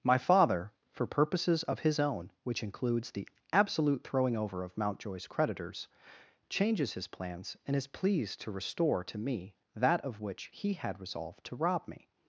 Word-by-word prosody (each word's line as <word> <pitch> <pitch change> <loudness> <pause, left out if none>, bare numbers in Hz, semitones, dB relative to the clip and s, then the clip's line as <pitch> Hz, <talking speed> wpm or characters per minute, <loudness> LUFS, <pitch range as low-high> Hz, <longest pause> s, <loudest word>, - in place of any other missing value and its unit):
My 125 +1 +7
father, 125 - +5 0.2
for 125 - -2
purposes 165 +2 +3
of - - -2
his 155 -2 +3
own, 130 -11 0
which 120 -4 -2
includes 120 +3 -1
the 100 - -6 0.3
absolute 155 -9 +4
throwing 130 -3 +2
over 100 -4 -3
of 90 +1 -11
Mountjoy's 100 -2 -3
creditors, - - -2 0.6
changes 195 - +2
his 95 - -5
plans, 90 0 -8
and 140 - 0
is 140 -1 0
pleased 165 - 0
to 110 - -6
restore 95 - +1
to 105 - -8
me 105 -5 -4 0.2
that - - +4
of 120 -6 -6
which 100 -3 -7
he 205 0 -2
had 100 - -5
resolved 85 -3 -8
to - - -7
rob - - +1
me. - - -14
120 Hz, 170 wpm, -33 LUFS, 95-150 Hz, 0.6 s, My